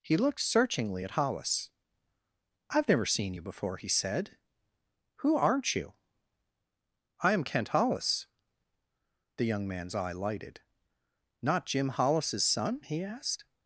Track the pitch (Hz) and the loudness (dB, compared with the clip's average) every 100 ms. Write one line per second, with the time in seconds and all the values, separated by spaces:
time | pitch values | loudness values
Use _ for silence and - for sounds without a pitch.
0 | - 160 269 - - 220 247 - 110 92 | 2 2 2 0 2 4 4 0 -2 -2
1 | 95 - 139 87 - - - _ _ _ | -2 -2 -2 -2 -4 -4 -6 _ _ _
2 | _ _ _ _ _ _ _ 302 294 147 | _ _ _ _ _ _ _ 0 4 4
3 | 98 - 98 90 85 - 98 92 101 - | 4 0 -2 -4 -10 -6 -6 -4 -2 -2
4 | 95 117 208 - _ _ _ _ _ _ | 0 -2 -4 -12 _ _ _ _ _ _
5 | _ _ 277 320 156 269 - - 73 _ | _ _ 2 4 4 2 0 -2 -4 _
6 | _ _ _ _ _ _ _ _ _ _ | _ _ _ _ _ _ _ _ _ _
7 | _ _ 175 208 131 131 101 156 247 123 | _ _ 2 2 0 -2 2 2 2 0
8 | - - - _ _ _ _ _ _ _ | -2 -4 -6 _ _ _ _ _ _ _
9 | _ _ _ - 117 104 98 92 87 104 | _ _ _ -2 0 0 -2 -4 -4 -4
10 | 90 87 101 101 - - _ _ _ _ | -2 -2 -2 -4 -8 -16 _ _ _ _
11 | _ _ _ _ 123 175 - 135 135 127 | _ _ _ _ 0 0 0 0 0 2
12 | 131 160 - 107 - - 107 262 - 156 | 2 2 0 -2 0 0 0 -4 -4 -6
13 | 190 240 - - - _ | -4 -8 -6 -8 -10 _